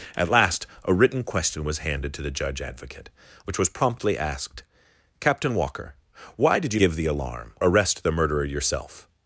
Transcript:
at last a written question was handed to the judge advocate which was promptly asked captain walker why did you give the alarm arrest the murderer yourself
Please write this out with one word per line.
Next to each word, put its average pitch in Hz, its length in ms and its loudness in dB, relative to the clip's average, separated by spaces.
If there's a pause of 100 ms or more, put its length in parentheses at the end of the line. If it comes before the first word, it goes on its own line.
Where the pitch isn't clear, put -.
(140)
at 85 140 0
last 101 380 4 (180)
a 95 80 4
written 123 300 4
question 85 400 -2
was 76 160 -4
handed 71 340 -4
to - 80 -10
the 71 100 -4
judge 69 300 -4
advocate 64 480 -12 (340)
which - 160 -6
was 95 100 2
promptly 117 480 0
asked 71 460 -6 (560)
captain 139 340 0
walker 76 400 -2 (440)
why 156 220 4
did 135 140 -2
you 110 60 0
give 92 200 4
the 80 100 -2
alarm 62 580 -4
arrest 92 400 4
the 80 100 2
murderer 76 320 0
yourself 71 640 -6 (160)